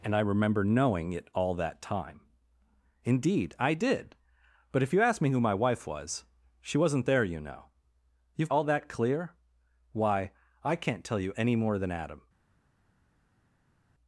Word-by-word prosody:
And 105 - -1
I 105 - +4
remember 105 0 +2
knowing 105 -6 +2
it 85 - -8
all 90 0 0
that 85 -2 -5
time. - - -7 0.8
Indeed, 130 +10 +1
I 155 - +3
did! 160 - -1 0.6
But 135 - +2
if 135 - -3
you 190 - +6
ask 235 -4 +4
me 140 -3 +3
who 130 -2 +2
my 115 -3 +3
wife 120 +3 +1
was - - -7 0.3
she 60 - -3
wasn't 145 -6 +3
there, 135 -3 +5
you 85 -6 -4
know; 70 -3 -13 0.7
you've 160 0 -1
all 150 +2 +4
that 150 0 0
clear? 140 +9 -2 0.6
why, 100 -3 +1 0.3
I - - +1
can't - - -3
tell 105 - -3
you 95 0 -3
any 120 +1 +2
more 110 -2 +1
than 95 -2 -3
Adam! 80 -3 -8
110 Hz, 160 wpm, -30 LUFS, 95-140 Hz, 0.8 s, you